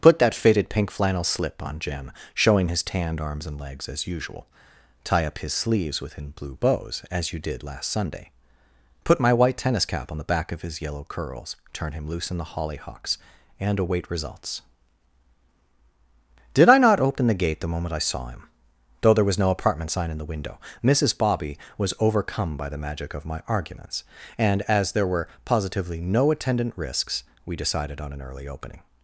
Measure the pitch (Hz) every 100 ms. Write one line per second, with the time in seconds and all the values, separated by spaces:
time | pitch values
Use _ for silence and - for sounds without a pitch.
0 | 160 160 120 - 117 104 95 - 101 -
1 | 98 92 85 - 80 - 71 78 - 71
2 | 65 - - - - 101 90 85 - 92
3 | 85 80 76 73 73 73 71 67 - 69
4 | - 85 - - - _ - - _ _
5 | - 87 78 - 76 - 113 113 80 -
6 | 69 - 73 - 71 65 123 117 52 -
7 | - 90 82 82 78 69 71 69 - 107
8 | 92 - - _ _ _ _ _ _ _
9 | - - 120 120 127 131 143 110 - 82
10 | 69 78 - 82 80 82 85 78 76 71
11 | 73 - 73 62 58 - - - 78 76
12 | 76 85 - 87 78 - 78 73 - -
13 | - - - - _ _ 101 98 87 90
14 | - 85 71 65 - - _ _ _ _
15 | _ _ _ _ _ _ _ _ _ _
16 | _ _ _ - _ - 180 269 247 208
17 | 135 - 123 95 85 78 85 85 85 80
18 | - 69 62 - - _ _ _ _ _
19 | 113 107 101 92 95 92 113 80 78 -
20 | 85 78 78 78 71 - - - 120 143
21 | 131 - 107 95 76 73 - - 98 -
22 | 110 107 - - 87 71 71 73 73 73
23 | 73 76 80 80 - 107 82 - - -
24 | - - - - 110 98 - 104 95 110
25 | 95 90 80 - - 120 95 101 87 82
26 | 87 110 143 151 - 123 120 92 71 62
27 | - - - _ - 82 78 82 73 71
28 | 73 69 65 67 69 69 - - _ _